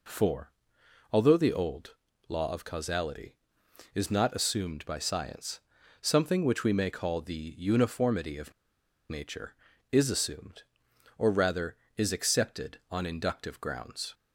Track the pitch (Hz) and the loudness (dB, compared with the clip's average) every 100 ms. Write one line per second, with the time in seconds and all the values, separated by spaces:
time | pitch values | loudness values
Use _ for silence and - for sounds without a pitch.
0 | - - 98 71 - _ _ _ _ - | -14 0 0 0 -10 _ _ _ _ -20
1 | _ 107 120 170 147 - 85 64 - _ | _ 4 8 6 4 2 -2 -4 -14 _
2 | _ _ _ 82 80 87 - 82 78 87 | _ _ _ -2 -2 -4 -6 -8 -2 -2
3 | 80 69 - _ _ _ _ - - - | -2 -6 -14 _ _ _ _ -20 -6 -4
4 | 98 101 123 - - 107 90 76 - 76 | 0 2 2 2 -2 0 -4 -6 -8 -6
5 | - 92 73 - - - _ _ - _ | -2 -4 -6 -10 -12 -12 _ _ -20 _
6 | - 151 151 185 151 113 113 101 95 - | 2 2 4 2 2 2 4 4 2 -2
7 | 90 85 80 80 80 73 92 117 120 - | -2 -2 -4 -8 -8 -4 2 4 4 2
8 | 123 101 80 71 - _ _ _ _ _ | 0 0 -4 -8 -12 _ _ _ _ _
9 | - 78 73 - - _ _ _ _ 131 | -10 -10 -8 -12 -12 _ _ _ _ 2
10 | 135 101 - - - - _ _ _ _ | 4 0 -2 -6 -14 -20 _ _ _ _
11 | - - 110 98 92 87 85 - _ - | -20 0 2 4 2 2 -4 -8 _ -2
12 | 104 92 - - 107 - - - _ 90 | -2 0 0 0 0 -4 -10 -12 _ -4
13 | 87 82 92 - - - 76 64 - - | -4 -2 -4 -4 -10 -8 -6 -6 -10 -10
14 | - - _ | -12 -12 _